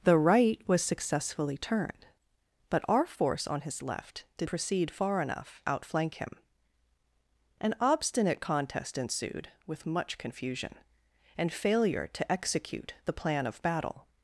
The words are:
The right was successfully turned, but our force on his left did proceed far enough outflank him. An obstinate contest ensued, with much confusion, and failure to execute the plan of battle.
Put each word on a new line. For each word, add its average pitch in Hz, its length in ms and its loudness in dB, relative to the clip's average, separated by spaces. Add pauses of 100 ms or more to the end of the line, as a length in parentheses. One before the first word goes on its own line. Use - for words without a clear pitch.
The 170 140 8
right 214 500 6
was 180 140 6
successfully 143 760 -2
turned, - 500 -2 (640)
but - 180 2
our 262 180 4
force - 400 0
on 147 160 -2
his - 220 -8
left - 420 -8 (120)
did 160 120 -2
proceed 170 460 -2
far 196 300 0
enough - 460 -6
outflank 160 480 -2
him. - 140 -8 (1300)
An 220 200 0
obstinate 247 600 2
contest - 560 -2
ensued, - 540 -6 (160)
with 160 200 -10
much 165 300 -4
confusion, - 600 -8 (600)
and 170 160 0
failure 208 640 2
to - 180 -4
execute - 600 -4 (100)
the 170 80 -2
plan 147 340 0
of - 160 -6
battle. - 440 -4 (180)